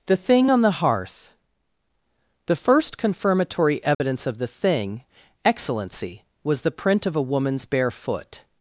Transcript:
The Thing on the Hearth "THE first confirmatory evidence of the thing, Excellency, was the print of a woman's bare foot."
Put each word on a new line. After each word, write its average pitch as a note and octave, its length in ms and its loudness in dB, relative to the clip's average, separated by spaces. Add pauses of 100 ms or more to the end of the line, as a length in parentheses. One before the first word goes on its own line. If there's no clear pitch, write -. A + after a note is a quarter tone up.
The F#3+ 100 4
Thing B3+ 340 4
on B3 120 4
the G#3 180 2
Hearth A2+ 540 -2 (1120)
"THE E3+ 100 2
first - 440 2
confirmatory F#3 880 0
evidence C#3 440 -2
of A2+ 100 -6
the B2 80 -4
thing, A#2 560 -2 (420)
Excellency, G#2+ 760 -4 (220)
was C#3+ 180 -2
the E3 80 0
print G3+ 340 0
of E3 120 -2
a C#3 120 -2
woman's C3+ 380 -2
bare B2+ 260 0
foot." - 520 -8 (180)